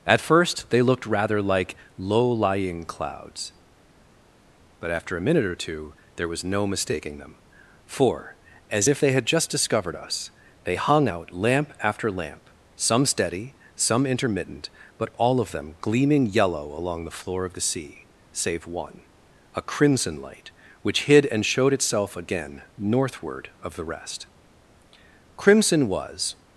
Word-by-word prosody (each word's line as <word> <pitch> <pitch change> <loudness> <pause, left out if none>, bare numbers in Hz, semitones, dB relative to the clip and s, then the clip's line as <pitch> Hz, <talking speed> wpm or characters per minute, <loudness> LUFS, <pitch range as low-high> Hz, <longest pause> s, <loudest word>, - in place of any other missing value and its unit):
At - - +6
first 170 +2 +3
they 120 - +4
looked 125 0 +2
rather 110 -1 0
like 95 -3 0 0.2
low 105 +6 +2
lying 95 -6 -1
clouds, - - -9 1.3
but - - -6
after - - -4
a - - -5
minute - - +4
or - - -4
two 75 -1 -9 0.2
there 85 - -3
was 85 +1 -6
no 100 +2 -1
mistaking 75 -6 -3
them; 65 - -19 0.5
for, - - -1 0.3
as 105 +4 +3
if 145 0 +2
they 145 -3 +4
had 130 -3 +1
just 165 +6 +3
discovered 105 - 0
us, - - -5 0.3
they 90 - -1
hung 145 +7 +4
out 85 -8 -5
lamp 130 +10 +1
after 105 +2 -1
lamp, 90 -6 -10 0.3
some 115 +5 +3
steady, 110 +1 -1 0.2
some 125 +5 +3
intermittent, 125 -6 -3 0.3
but 115 - -5
all 125 +2 +3
of 105 -6 -2
them 75 -2 -10
gleaming 135 +4 +3
yellow 80 -7 0
along 85 0 -6
the 80 - -11
floor 95 0 -5
of 90 - -8
the - - -12
sea - - -2 0.4
save 85 - -2
one, 85 -2 -10 0.5
a - - -3
crimson 125 - +2
light 70 0 -16 0.3
which - - +1
hid 145 -1 +8
and 110 -4 -1
showed 135 +1 +3
itself 105 -7 0
again 85 -6 -7
northward 125 +5 -3
of - - -10
the - - -8
rest. - - -9 1.1
Crimson 200 - +6
was 95 - -3
105 Hz, 150 wpm, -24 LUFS, 85-130 Hz, 1.3 s, hid